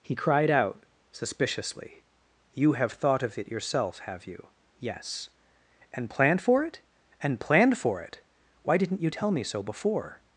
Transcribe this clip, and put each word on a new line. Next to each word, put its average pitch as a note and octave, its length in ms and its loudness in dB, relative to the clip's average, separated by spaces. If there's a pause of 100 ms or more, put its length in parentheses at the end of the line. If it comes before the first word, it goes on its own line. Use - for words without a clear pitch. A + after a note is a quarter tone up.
he - 140 -6
cried D3+ 340 2
out, A#2+ 340 2 (280)
suspiciously. - 920 -6 (500)
"You D3 200 4
have B2 180 0
thought C3+ 320 0
of A2+ 140 -6
it G#2+ 100 -6
yourself, A2 520 -4
have F#2 260 -10
you?" - 220 -14 (320)
"Yes." - 500 -10 (640)
"And A#2+ 160 -6
planned D3+ 320 4
for C4 220 4
it?" E4 180 -8 (400)
"And C#3 180 -2
planned A3+ 380 6
for G2 240 -2
it!" - 200 -16 (420)
"Why D#3 140 2
didn't F#3 240 0
you D#3+ 100 0
tell G#3 240 -2
me C3+ 120 0
so G#2 180 -4
before?" G#2+ 600 -4 (140)